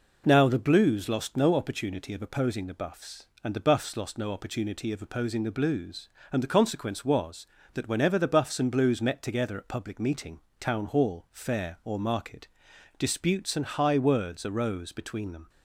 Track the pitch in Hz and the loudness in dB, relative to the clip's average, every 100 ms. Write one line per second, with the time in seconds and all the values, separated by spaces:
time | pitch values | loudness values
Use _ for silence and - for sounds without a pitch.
0 | _ _ 147 139 135 120 107 170 196 104 | _ _ 6 8 8 4 4 6 6 2
1 | 92 110 - 131 147 165 - 123 107 92 | -2 -4 -2 2 4 4 -2 -6 -6 -6
2 | - 98 104 - 127 107 92 90 87 - | -8 -8 -6 -2 -2 -2 -8 -8 -10 -10
3 | - - - _ 117 104 151 139 - - | -18 -18 -20 _ -6 0 4 2 2 -8
4 | 98 - 107 98 101 - 104 98 113 104 | -8 -6 -6 -6 -6 -4 -4 -4 -6 -6
5 | 104 120 120 113 110 104 151 127 90 - | -6 -4 -2 -2 -2 0 0 0 -6 -14
6 | - _ - 135 120 190 220 - 113 98 | -18 _ -4 -2 4 4 4 0 -6 -4
7 | 127 139 82 - - _ - - 113 113 | 0 0 0 -12 -20 _ -12 -10 -2 2
8 | 160 190 165 156 135 - 127 127 127 117 | 2 2 4 2 2 0 0 4 4 4
9 | 117 - - 120 120 98 - 123 107 98 | 0 -2 -4 -4 -4 -6 -8 -8 -8 -4
10 | 117 147 85 80 _ _ - 113 101 143 | -2 -2 -8 -14 _ _ -2 -2 0 2
11 | 123 85 _ - - 117 87 85 120 104 | 2 -2 _ -10 -4 -4 -4 -8 -6 -4
12 | 104 113 - - - _ _ - - _ | -2 -2 -6 -18 -20 _ _ -20 -20 _
13 | 127 - 170 190 - 156 139 - 147 143 | -4 0 0 -2 -2 -4 -4 0 2 4
14 | 131 131 90 85 104 104 117 92 85 - | 4 2 0 -6 -6 -2 -2 -4 -8 -12
15 | - 110 101 85 78 _ | -8 -8 -8 -10 -16 _